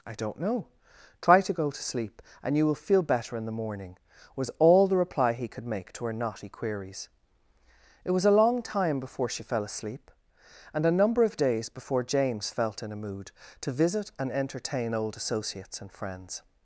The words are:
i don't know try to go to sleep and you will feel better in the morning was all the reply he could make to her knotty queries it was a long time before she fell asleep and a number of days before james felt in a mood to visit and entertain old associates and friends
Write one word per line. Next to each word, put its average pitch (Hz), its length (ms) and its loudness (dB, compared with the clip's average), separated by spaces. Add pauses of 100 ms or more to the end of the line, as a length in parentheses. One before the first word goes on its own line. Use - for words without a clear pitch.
i 113 120 -12
don't 107 240 -6
know 214 280 -4 (540)
try 185 200 8
to 190 120 -4
go 151 160 0
to - 140 -8
sleep - 400 -6 (180)
and 143 160 0
you 151 80 4
will 151 80 2
feel 190 300 2
better 123 340 -2
in 110 80 -4
the 113 60 -4
morning 104 460 -6 (380)
was 135 220 -4
all 185 300 8
the 190 100 2
reply 147 360 2
he 117 140 -6
could 117 200 -10
make 104 260 -6
to - 120 -8
her 113 80 -2
knotty 110 360 -6
queries 101 600 -8 (920)
it - 60 -4
was 185 160 2
a 208 80 8
long 226 300 4
time 170 360 0
before 127 300 -4
she - 140 -8
fell 110 200 -2
asleep 107 460 -10 (640)
and 156 140 0
a 165 40 4
number 214 300 4
of 220 160 2
days 117 320 0
before 127 320 -2
james 123 480 0
felt 110 320 -2
in 107 100 -8
a 107 60 -8
mood 98 340 -8 (300)
to 143 100 -4
visit 175 460 0
and 131 140 -4
entertain 127 640 -4
old 110 220 -2
associates - 640 -6
and 98 100 -14
friends 92 500 -10 (240)